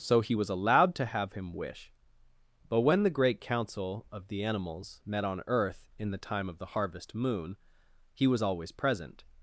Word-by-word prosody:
So 120 -1 +5
he 115 +2 -1
was 105 -3 +1
allowed 115 - +6
to 135 - -1
have 100 -3 -3
him 95 -4 -9
wish. - - -9 0.8
But 115 0 +4
when 170 +9 +6
the 200 - +5
Great 130 -5 +3
Council 105 -4 -4
of 100 -2 -12
the 100 -1 -4
animals 95 -7 -5
met 105 0 -2
on 95 -3 -3
earth - - 0
in 105 -1 -3
the 95 - -5
time 100 -1 -4
of 85 -1 -12
the - - -9
harvest 95 -2 -4
moon, 105 -6 -2 0.6
he 135 - +2
was 125 -3 +4
always 95 -6 -1
present. - - -2
105 Hz, 190 wpm, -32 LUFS, 95-115 Hz, 0.8 s, allowed